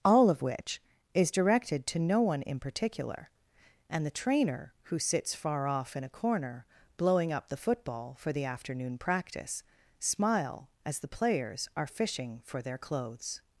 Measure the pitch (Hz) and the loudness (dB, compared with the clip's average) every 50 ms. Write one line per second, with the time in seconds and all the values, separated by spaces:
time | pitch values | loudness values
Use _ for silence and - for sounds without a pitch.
0 | _ 196 220 254 247 202 160 - 135 131 123 - - - - - _ _ _ _ | _ 8 8 10 10 8 6 4 0 -4 -4 -4 -6 -8 -10 -10 _ _ _ _
1 | _ _ _ 185 180 151 - 190 180 196 220 247 - - 151 143 131 - - 165 | _ _ _ 4 4 4 4 4 4 6 4 4 2 0 -4 -2 -2 -2 -2 0
2 | 165 170 196 226 240 202 156 139 - - 135 127 - 139 - - 226 220 - - | 2 2 4 2 2 2 0 -2 -2 -4 -6 -4 -6 -6 -4 -4 -4 -4 -4 -6
3 | 131 117 - - 143 - _ _ _ _ _ _ - - _ _ _ _ 156 165 | -6 -6 -8 -10 -12 -20 _ _ _ _ _ _ -20 -20 _ _ _ _ -4 -2
4 | 151 151 - - - 254 269 302 269 165 127 127 - - _ _ _ - 170 160 | -2 -2 -4 -2 0 2 2 4 2 2 0 -4 -10 -16 _ _ _ -6 -4 -2
5 | - - - 160 - - - - - 156 147 143 139 143 139 135 127 - - 139 | 0 0 0 0 0 -2 -8 -4 -2 -2 0 0 0 0 0 -2 -2 -4 -8 -8
6 | 131 127 - - - 233 233 185 139 123 120 160 - _ _ - - _ _ - | -8 -8 -8 -2 0 0 2 0 -2 -4 -8 -12 -16 _ _ -20 -20 _ _ 0
7 | 170 185 185 180 170 165 151 135 - - 139 - - 226 240 - _ 139 120 117 | 2 4 4 4 4 2 -2 -4 -4 -6 -8 -2 0 0 0 0 _ -8 -6 -6
8 | 117 123 131 - - 156 143 147 139 131 123 - - - 131 127 127 127 123 123 | -8 -10 -12 -6 -6 -4 -2 -2 -2 -2 -6 -6 -8 -8 -6 -6 -4 -6 -6 -4
9 | - - 180 185 - - - - - - - - - _ _ _ _ _ _ _ | 0 0 0 0 -2 -6 -10 -10 -8 -8 -10 -10 -10 _ _ _ _ _ _ _
10 | - - - - 202 220 226 202 147 123 - - 131 _ _ _ _ 151 143 - | -2 -2 0 2 2 4 4 2 2 0 -4 -10 -14 _ _ _ _ -6 -6 -6
11 | - 143 - - 226 240 214 143 123 107 98 - - - _ 160 151 139 - - | -8 -10 -4 0 2 2 2 2 0 -4 -4 -6 -8 -6 _ -6 -6 -6 -2 -2
12 | 170 160 - - 127 120 113 120 - - - 131 120 131 127 131 - - 156 135 | -2 -2 -2 -6 -6 -8 -10 -12 -12 -8 -8 -6 -6 -6 -8 -8 -6 -4 -4 -4
13 | 123 110 117 117 - - - - _ _ _ _ | -4 -6 -10 -10 -10 -10 -10 -10 _ _ _ _